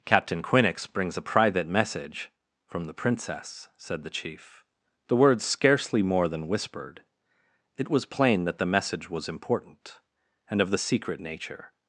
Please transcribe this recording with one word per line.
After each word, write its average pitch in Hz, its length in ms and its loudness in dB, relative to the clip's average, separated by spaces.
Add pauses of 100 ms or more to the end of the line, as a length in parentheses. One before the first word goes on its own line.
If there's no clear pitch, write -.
"Captain 92 380 2
Quinnox 113 500 2
brings 90 260 -2
a 85 40 -6
private 92 460 2
message - 640 -4 (340)
from 85 200 -6
the 78 80 -12
Princess," - 800 -6
said 82 280 -8
the 78 60 -10
Chief, - 540 -14 (440)
the 127 80 2
words 127 280 6
scarcely - 580 2
more 92 260 4
than 80 200 -6
whispered. 85 540 -6 (760)
It 135 120 -4
was 143 160 2
plain 113 380 2
that 87 140 -2
the 92 80 0
message 90 440 0
was 80 180 -6
important - 720 -6 (500)
and 104 100 0
of 95 100 2
the 98 80 2
secret - 420 -2
nature. 80 520 -12 (160)